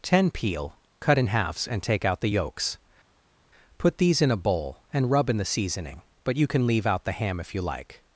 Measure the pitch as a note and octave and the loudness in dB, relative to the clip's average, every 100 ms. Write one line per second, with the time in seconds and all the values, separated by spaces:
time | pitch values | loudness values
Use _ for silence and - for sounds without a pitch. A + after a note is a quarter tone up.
0 | - F3+ F#3 - A2 D#2 C#2+ - _ _ | 4 4 4 0 -4 -4 -8 -12 _ _
1 | - C#3 A#2+ A2 E2+ - - A2 - G#2 | 2 4 4 0 -2 -4 -6 -4 -2 0
2 | G2 F2+ A2 G#2 D#2 - - - _ _ | 0 0 0 0 -2 -6 -8 -8 _ _
3 | _ _ _ _ _ _ _ _ F3 - | _ _ _ _ _ _ _ _ -2 2
4 | F3+ D#3+ C#3+ A2 F#2+ F2 C#2+ - _ C#3+ | 2 4 2 2 0 -2 -4 -12 _ -2
5 | B2 C#3 C3+ A2 F#2+ - F#2+ - D#2 C#2 | 2 2 2 -2 -2 -2 -2 -4 -8 -12
6 | _ _ - C3 D3 C#3 A#2+ A2+ G#2+ F#2 | _ _ -4 0 2 2 2 2 2 0
7 | - - G#2+ F2 E2+ G2 F2 C2 C#2 - | -2 -4 -4 -4 -6 -4 -4 -6 -12 -20
8 | _ | _